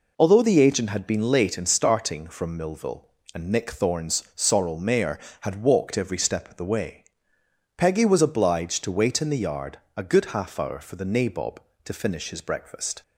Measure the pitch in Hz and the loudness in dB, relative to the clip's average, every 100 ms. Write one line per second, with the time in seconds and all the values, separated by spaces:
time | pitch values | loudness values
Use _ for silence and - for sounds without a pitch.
0 | _ - 160 214 233 170 135 135 113 104 | _ 2 6 6 8 6 6 4 -2 -4
1 | 95 110 113 135 98 - 90 - - 110 | -2 -2 2 2 2 0 -2 0 2 2
2 | - 76 85 - 82 82 80 76 65 - | -2 -8 -12 -8 -8 -6 -8 -8 -10 -10
3 | _ _ - 87 85 113 - - 95 85 | _ _ -16 -10 -2 -2 -2 -2 -2 -2
4 | 80 - - - - 104 87 80 98 123 | -4 -6 -6 -4 0 2 0 -4 -2 0
5 | 82 78 - - 107 98 120 127 - - | 0 -6 -12 -10 -8 0 4 4 2 -6
6 | 92 90 - 95 - - 90 110 78 - | -4 -4 -2 -4 -8 -10 -4 -4 -4 -12
7 | _ _ _ _ _ _ _ - 175 190 | _ _ _ _ _ _ _ 0 0 4
8 | 226 185 156 113 95 85 87 - - 90 | 4 4 4 4 2 2 -2 -6 -4 0
9 | 117 - 151 143 92 71 69 - _ - | 0 0 -2 -2 -4 -4 -8 -14 _ -12
10 | 92 190 - 107 95 - 69 69 - 90 | 2 2 2 -6 -6 -6 -6 -8 -12 -8
11 | 95 117 120 85 58 - _ _ - - | -2 0 -2 -4 -8 -10 _ _ -14 -6
12 | 107 85 - 87 - 80 - - - - | -4 -4 -8 -12 -6 -8 -8 -10 -10 -10
13 | _ | _